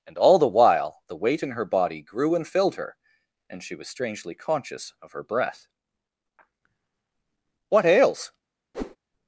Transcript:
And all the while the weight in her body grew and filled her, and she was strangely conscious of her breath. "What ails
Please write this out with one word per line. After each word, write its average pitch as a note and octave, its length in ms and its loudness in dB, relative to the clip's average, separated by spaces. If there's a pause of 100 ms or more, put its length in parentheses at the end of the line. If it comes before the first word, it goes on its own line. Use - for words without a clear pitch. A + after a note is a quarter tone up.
And E2 100 -14
all D3 220 6
the D3 80 4
while F#2+ 600 2
the F2+ 80 -12
weight A2+ 280 -4
in C#3+ 80 -8
her A2+ 140 -6
body F2 360 -2
grew C#3 340 -4
and D#3+ 120 -6
filled F#3 300 -2
her, - 200 -12 (540)
and F2+ 120 -16
she - 140 -14
was D2 120 -16
strangely G#2 460 -10
conscious - 680 -8
of D#2+ 100 -20
her D2 100 -12
breath. - 460 -6 (2000)
"What G3+ 160 2
ails F3 480 2 (960)